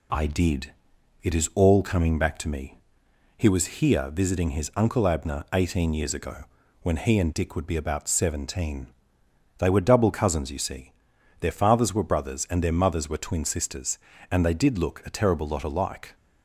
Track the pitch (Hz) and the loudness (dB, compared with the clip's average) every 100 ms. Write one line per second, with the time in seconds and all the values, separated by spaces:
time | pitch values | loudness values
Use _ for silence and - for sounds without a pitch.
0 | _ 76 76 73 85 69 - _ _ _ | _ -2 -2 2 2 2 -6 _ _ _
1 | _ _ - 80 - - 95 101 - 92 | _ _ -2 -2 -2 4 6 6 2 0
2 | 82 78 78 - 80 73 69 - _ _ | 2 2 0 -2 -8 -6 -10 -18 _ _
3 | _ _ _ _ 110 92 - - 156 87 | _ _ _ _ 2 2 -2 -2 2 2
4 | 67 78 95 90 82 71 76 - 113 127 | 0 -2 -2 0 -2 -2 -4 0 0 2
5 | 98 80 78 73 - 92 90 90 82 78 | 2 0 -2 -8 -2 -2 0 0 0 0
6 | 73 - 67 69 - _ _ _ 90 80 | -4 -6 -8 -14 -18 _ _ _ -4 0
7 | - 107 85 - - - 76 82 78 73 | 2 2 2 -2 -6 -6 -4 -4 -4 -6
8 | - - 90 76 69 - 80 69 62 _ | -4 -2 -2 -4 -6 -4 -4 -6 -12 _
9 | _ _ _ _ _ _ 92 98 90 123 | _ _ _ _ _ _ 2 4 6 6
10 | 110 - 104 82 67 71 - 67 - _ | 4 2 0 0 -4 -8 -8 -10 -16 _
11 | _ _ _ _ 82 - 101 120 110 101 | _ _ _ _ -6 2 4 4 2 -2
12 | 80 78 69 67 - 87 82 82 95 82 | 0 -2 -2 -8 -4 0 0 2 2 0
13 | 76 78 - 85 73 85 - 69 64 - | -4 -6 -4 -4 -4 -4 -6 -6 -8 -10
14 | - - - 92 85 82 143 104 78 - | -12 -20 -2 2 2 2 2 2 -2 -4
15 | - - 101 80 76 73 78 76 95 - | -14 0 0 2 -2 -4 -4 -4 -4 -6
16 | - _ _ _ | -18 _ _ _